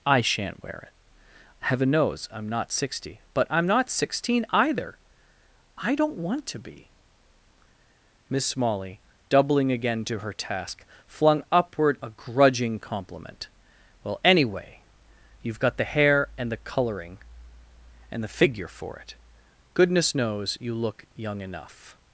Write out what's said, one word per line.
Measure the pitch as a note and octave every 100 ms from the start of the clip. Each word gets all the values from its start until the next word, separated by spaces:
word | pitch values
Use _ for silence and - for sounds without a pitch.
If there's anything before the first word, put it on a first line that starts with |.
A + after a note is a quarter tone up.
"I | D3 C3+
shan't | A2+ - F#2+ -
wear | F#2+ - -
it. | _ _ - - - - _
Heaven | - B2+ C3
knows | D#3 A#2+ C#2+ -
I'm | A2 G#2+
not | A#2 -
sixty, | - C3+ - - - _
but | - -
I'm | D#3+ F3
not | A3+ B3+
sixteen | - - - - A#3+ A3
either! | F#3 C#4 A3 F2+ - _ _ _ _ _ _ _ -
I | F#3
don't | C#4+ D4+ G3+
want | E3 C4+ -
to | A2+
be." | - E3 - _ _ _ _ _ _ _ _ _ _ _ _ _ _
Miss | C3 -
Smalley, | C3 A#2+ G2+ F#2+ F#2+ _ _ _
doubling | C#3 C#3 C#3+ C3+
again | B2 A#2+ A2+ A2
to | A2
her | G#2
task, | F#2+ - G2 F2+ - - - _
flung | - D#3 D3+ -
upward | F3 F3 - D3+ C3+
a | A#2+
grudging | - - A#2 C#3 B2 A#2+ A2
compliment. | - G#2 F#2+ E2+ - - - _ _ _ - -
"Well, | - G2+
anyway, | F3 F#3 B2 F#2+ - - _ _ _ - - -
you've | A#2+ G#2+
got | B2 -
the |
hair | B2 D3+ D3 C#3+ C#3 -
and | A#2+
the | A2+
coloring | - - A#2+ G2 E2+ G2 - - - - - - - - -
and | A2+
the | A2
figure | - C#3+ G#2+ E2+
for | - - -
it. | - - - - _ _ _
Goodness | - F3+ F3 D#3+ C#3+
knows | A#2 G#2 G2 -
you | B2
look | A2+ A2+ - - -
young | G#2+ G#2
enough!" | F#2+ E2+ D#2 - - - _